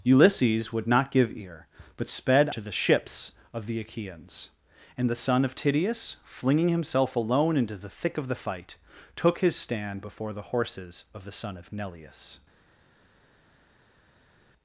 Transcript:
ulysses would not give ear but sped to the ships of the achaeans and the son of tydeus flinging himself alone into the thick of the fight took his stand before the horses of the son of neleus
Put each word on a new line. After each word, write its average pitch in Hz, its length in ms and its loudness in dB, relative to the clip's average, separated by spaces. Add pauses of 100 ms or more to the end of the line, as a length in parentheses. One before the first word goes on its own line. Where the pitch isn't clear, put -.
ulysses 127 680 6
would 113 140 -2
not 127 240 4
give 120 240 2
ear 90 320 -14 (300)
but 147 100 -4
sped 139 440 2
to 117 80 -8
the 101 120 -10
ships - 600 0 (200)
of 110 140 -8
the 113 140 -4
achaeans 95 720 -10 (480)
and 123 120 2
the 117 60 0
son 131 280 2
of 131 100 -2
tydeus 160 720 -2
flinging 151 460 2
himself 147 460 0
alone 135 400 2
into 107 200 0
the 95 140 -12
thick - 280 -4
of 135 100 -6
the 123 80 -2
fight 92 400 -8 (400)
took 170 240 2
his 175 160 2
stand 104 460 -4
before 104 320 -8
the 101 80 -8
horses 98 640 -4 (100)
of 92 100 -14
the 98 80 -10
son 98 240 -6
of 87 160 -16
neleus 90 680 -10 (2250)